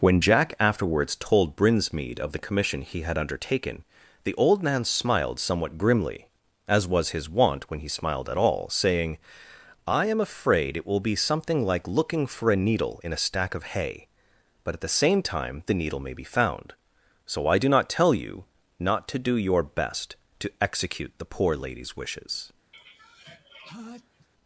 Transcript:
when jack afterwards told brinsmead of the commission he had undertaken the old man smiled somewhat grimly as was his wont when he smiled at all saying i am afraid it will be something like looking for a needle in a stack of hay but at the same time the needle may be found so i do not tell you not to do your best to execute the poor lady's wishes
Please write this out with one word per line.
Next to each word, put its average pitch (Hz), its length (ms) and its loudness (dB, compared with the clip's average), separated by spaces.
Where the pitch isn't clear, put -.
when 92 180 6
jack 110 440 4
afterwards 85 520 2
told 90 440 2
brinsmead 92 640 2
of 76 100 -6
the - 80 -6
commission 98 440 -2
he - 180 -8
had 80 160 -2
undertaken - 640 -4
the 101 120 -2
old 185 280 4
man 135 220 0
smiled 76 560 0
somewhat 82 360 -2
grimly 90 520 0
as 101 180 2
was 87 220 2
his 78 180 -6
wont 82 420 2
when 76 120 -6
he 73 80 -10
smiled 67 400 -4
at 67 80 -2
all 71 320 2
saying 85 480 0
i 143 200 0
am 220 160 0
afraid 82 560 0
it 80 80 -6
will 98 160 0
be 107 140 0
something 156 500 0
like 90 200 0
looking 143 420 0
for - 220 0
a 104 60 6
needle 95 460 0
in 85 100 -8
a 78 120 -4
stack 92 320 -2
of - 180 -10
hay 76 340 -6
but 80 120 -4
at - 60 -12
the - 160 -2
same 185 260 4
time 69 420 -6
the 110 80 0
needle 76 260 0
may 67 140 -8
be 65 120 -12
found 95 500 -2
so 73 220 -2
i 87 100 6
do 131 120 4
not 131 180 4
tell 165 260 4
you 58 300 -6
not 95 300 0
to 139 100 -6
do 123 180 0
your 92 280 2
best - 520 -6
to - 200 -4
execute - 580 -4
the - 80 -10
poor 85 300 0
lady's 65 400 -10
wishes - 560 -10